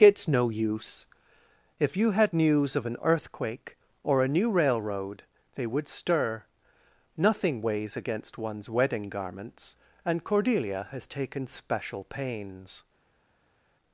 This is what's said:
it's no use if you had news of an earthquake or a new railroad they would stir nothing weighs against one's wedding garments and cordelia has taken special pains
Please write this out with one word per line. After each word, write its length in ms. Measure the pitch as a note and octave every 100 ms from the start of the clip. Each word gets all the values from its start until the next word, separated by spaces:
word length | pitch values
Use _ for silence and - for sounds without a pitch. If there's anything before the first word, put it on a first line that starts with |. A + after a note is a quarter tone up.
it's 260 | G#3 G3+ -
no 220 | C3 A#2+
use 560 | G#2+ A2 A2 - - - _ _ _ _ _ _ _
if 160 | D3+
you 140 | F#3 A3+
had 240 | G3 G#3+
news 420 | E3 D#3 D3 C#3+
of 120 | C#3 A2+
an 100 | A#2+
earthquake 720 | - E3 - - A#2 A#2+ - _ _ _
or 220 | D#3 C3+
a 60 | C3
new 200 | D3+ A#3
railroad 760 | F#3+ C#3+ A#2 G#2+ G2 G2 G2+ - _ _ -
they 100 | A#2
would 240 | C3 D3
stir 540 | - - E3 A#2+ A2 _ _ _ _ _ _ _ -
nothing 420 | F#3+ A3 F3 B2
weighs 380 | A2 G#2+ G#2+ B2
against 400 | G#2+ A2 - -
one's 320 | A2 G#2+ G2+
wedding 400 | A#2 C3+ A#2 G2+
garments 680 | G2+ F#2+ F#2+ A2+ - - - _ _ F3+
and 180 | E3
cordelia 640 | - G#3 G#3 G#3+ G#2+ F#2+ G2
has 160 | B2+ -
taken 400 | C#3 C3 C#3 C3
special 560 | - _ A2 - G2+
pains 800 | F#2 C#3 C3+ A2+ G2+ F#2+ F#2 - - _ _ _ _ _ _ _ _ _ _